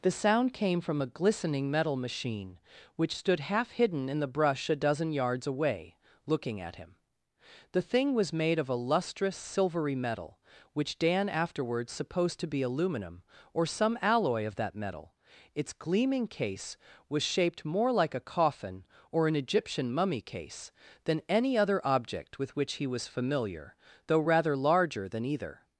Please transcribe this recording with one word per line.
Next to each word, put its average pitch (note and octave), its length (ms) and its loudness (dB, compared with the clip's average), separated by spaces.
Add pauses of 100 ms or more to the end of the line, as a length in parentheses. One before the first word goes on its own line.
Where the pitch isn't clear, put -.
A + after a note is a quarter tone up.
The F#3 100 4
sound A#3 420 2
came F3+ 280 0
from D3+ 200 0
a C3 120 -2
glistening D#3 580 0
metal D3+ 280 0
machine A2 640 -6 (340)
which E3 220 -2
stood F3+ 240 2
half G3+ 300 -2
hidden F3 360 0
in D3 140 0
the C#3 80 -2
brush C#3+ 400 2
a D#3+ 60 4
dozen D3 360 0
yards B2+ 340 0
away C3 520 -2 (260)
looking C3+ 360 -2
at E2+ 160 -8
him! E2 220 -16 (760)
The F3+ 100 2
thing C4+ 320 2
was G#3 180 2
made D#3+ 280 2
of C3 100 -4
a B2+ 60 0
lustrous, E3 600 0
silvery D#3+ 600 -2
metal, A2+ 420 -4 (340)
which - 280 -4
Dan F#3 280 4
afterwards A#2+ 640 -2
supposed - 460 -2
to E3+ 100 -4
be C#3+ 140 0
aluminum, B2 640 -2 (300)
or E3 120 2
some A3 360 0
alloy F3 440 2
of G#2+ 80 -6
that G2+ 220 -4
metal. F2+ 400 -8 (400)
Its D3 180 -4
gleaming A#3+ 540 0
case - 500 -6 (320)
was C#3+ 140 0
shaped - 420 0
more G#3 260 0
like F3+ 220 2
a B2+ 60 -4
coffin, G2+ 680 -2 (260)
or D#3+ 160 4
an D#3 80 2
Egyptian C#3 580 0
mummy E3 260 0
case, - 520 -12 (340)
than D#3 240 0
any A#3+ 260 2
other G3+ 320 4
object A#2+ 500 0
with C3+ 160 -4
which C#3+ 200 -2
he C#3+ 120 -4
was B2 220 -4
familiar, A#2+ 680 -4 (320)
though D#3+ 120 4
rather D#3+ 380 4
larger C#3+ 500 2
than A2+ 160 -4
either. A#2+ 380 -6 (180)